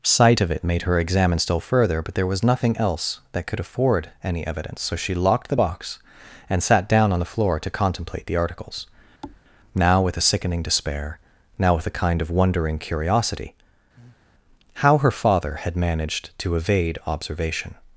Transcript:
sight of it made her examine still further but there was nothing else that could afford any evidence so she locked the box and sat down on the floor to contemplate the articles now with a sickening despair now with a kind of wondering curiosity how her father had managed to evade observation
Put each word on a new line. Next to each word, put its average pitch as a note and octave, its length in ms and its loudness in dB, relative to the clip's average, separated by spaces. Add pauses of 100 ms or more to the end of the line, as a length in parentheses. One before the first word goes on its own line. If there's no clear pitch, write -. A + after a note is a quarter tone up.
sight A#2 340 6
of F2 100 0
it D2+ 120 -2
made E2+ 200 0
her F2 160 2
examine F2 400 2
still E2 220 0
further F#2 420 0
but E2 140 -10
there F#2 120 0
was F#2+ 160 -2
nothing A#2 340 2
else F#2+ 420 -2 (140)
that F2+ 140 -4
could - 120 -4
afford G#2+ 500 -2 (140)
any E2+ 240 -2
evidence D#2+ 340 -8
so - 160 -6
she - 180 -6
locked F#2+ 360 2
the C3+ 60 0
box F#2+ 460 -2 (500)
and F2+ 140 0
sat G2+ 260 2
down A2 240 4
on F2 60 0
the F2 60 -2
floor F2+ 340 -2
to - 120 -6
contemplate - 560 -4
the E2+ 100 -2
articles - 500 -6 (880)
now F2+ 260 4
with F#2 160 0
a E2+ 40 -4
sickening F2 400 -2
despair D2 580 -4 (380)
now F2+ 180 4
with E2 100 -4
a - 60 -2
kind E2+ 300 0
of D#2+ 80 -4
wondering E2+ 500 2
curiosity E2+ 760 -2 (1200)
how D3 240 4
her C3+ 120 4
father F2+ 520 2
had E2+ 120 -4
managed E2+ 640 -2
to E2+ 160 -2
evade E2 520 0
observation D#2+ 680 -4 (240)